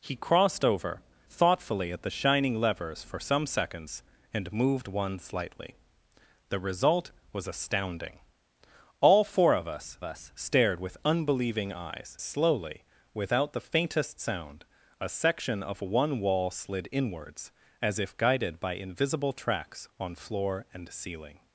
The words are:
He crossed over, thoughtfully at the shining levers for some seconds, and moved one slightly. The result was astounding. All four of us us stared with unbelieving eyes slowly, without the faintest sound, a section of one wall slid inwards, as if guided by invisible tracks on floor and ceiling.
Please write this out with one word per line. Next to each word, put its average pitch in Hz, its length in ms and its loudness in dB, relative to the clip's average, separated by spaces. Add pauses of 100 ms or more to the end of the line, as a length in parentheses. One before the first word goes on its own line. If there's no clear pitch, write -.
He - 140 -6
crossed 180 500 4
over, 92 380 2 (260)
thoughtfully 104 640 2
at 87 80 -8
the 104 80 -2
shining 139 500 2
levers 95 440 0
for - 160 -8
some 147 260 0
seconds, 82 580 -4 (300)
and 104 180 -4
moved 127 380 0
one 95 280 -2
slightly. - 580 -8 (720)
The 98 100 -2
result 107 520 0 (200)
was 95 160 -6
astounding. 90 720 -4 (800)
All 196 240 8
four 175 300 6
of 85 140 2
us - 360 -8
us - 300 -10
stared 110 440 2
with 90 260 -6
unbelieving 127 680 0
eyes - 500 -10
slowly, 143 600 0 (300)
without 123 400 0
the 120 80 -2
faintest - 600 -2
sound, 78 420 -6 (380)
a 95 80 -4
section 120 520 0
of 98 200 -6
one 120 400 0
wall 92 280 2
slid 95 420 -6
inwards, 90 600 -6 (300)
as 107 180 0
if 98 160 -4
guided 113 440 0
by 90 140 -4
invisible 135 600 -2
tracks - 560 -6 (100)
on 87 160 -4
floor 98 580 -4
and 90 180 -12
ceiling. 78 480 -12 (160)